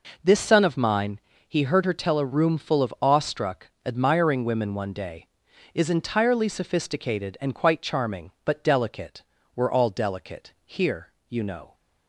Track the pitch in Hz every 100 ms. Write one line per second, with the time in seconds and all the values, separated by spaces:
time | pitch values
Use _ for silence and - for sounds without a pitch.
0 | - - 175 202 - 214 190 135 117 101
1 | 104 101 _ _ _ 151 135 185 185 170
2 | 175 151 135 143 165 165 - 151 127 -
3 | 135 147 - - 101 92 - _ 123 120
4 | 135 165 165 131 117 113 104 101 98 98
5 | 92 82 _ _ _ _ - - 160 170
6 | - 214 233 240 220 - 180 175 - 147
7 | 127 104 98 92 135 120 165 160 - 147
8 | 117 95 80 _ - 151 - 135 113 -
9 | 82 - _ _ _ - 123 127 120 98
10 | 104 92 - - - _ _ - 175 85
11 | - _ _ 117 104 85 65 _ _ _